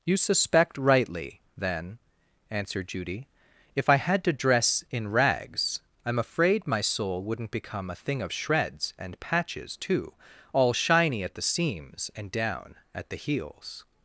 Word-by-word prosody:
"You 185 +3 +2
suspect 170 -5 +4
rightly, 125 -11 +2
then," 95 +3 -5 0.5
answered 100 -3 -5
Judy. 95 +7 -7 0.5
"If 135 - -1
I 140 -1 +9
had 185 +6 +1
to 175 - +2
dress 125 -3 +4
in 115 -5 -5
rags, - - +2 0.3
I'm 120 0 -2
afraid 170 - +2
my 110 - 0
soul 95 -4 -1
wouldn't 110 +1 -6
become 100 -4 -7
a - - -9
thing 140 +5 -4
of - - -6
shreds - - -1
and 90 -2 -11
patches, 170 0 -3
too, - - -3 0.4
all 130 -2 +4
shiny 155 - +3
at 90 - -7
the - - -12
seams 145 - -1
and 105 -2 -11
down 110 -1 -4 0.2
at - - -9
the - - -8
heels." - - -6
115 Hz, 155 wpm, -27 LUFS, 95-140 Hz, 0.5 s, I